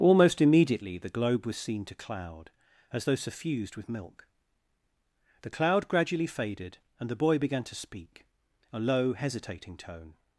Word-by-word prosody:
Almost 180 -2 +8
immediately 125 - +5
the - - -10
globe 120 0 0
was 110 -2 -5
seen 105 -3 -5
to - - -13
cloud, 85 -7 -11 0.4
as - - -5
though 140 - +2
suffused 130 - -6
with 110 0 -13
milk; 105 -7 -11 1.2
the - - -10
cloud 180 +6 +2
gradually 170 -1 +1
faded 100 - -7 0.2
and 120 0 -7
the 120 - -4
boy 155 0 +3
began 140 -3 -2
to - - -12
speak 85 -5 -13 0.5
a 110 - -7
low 130 +2 +2
hesitating 110 -10 -7
tone. 80 -2 -16
120 Hz, 155 wpm, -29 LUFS, 100-150 Hz, 1.2 s, Almost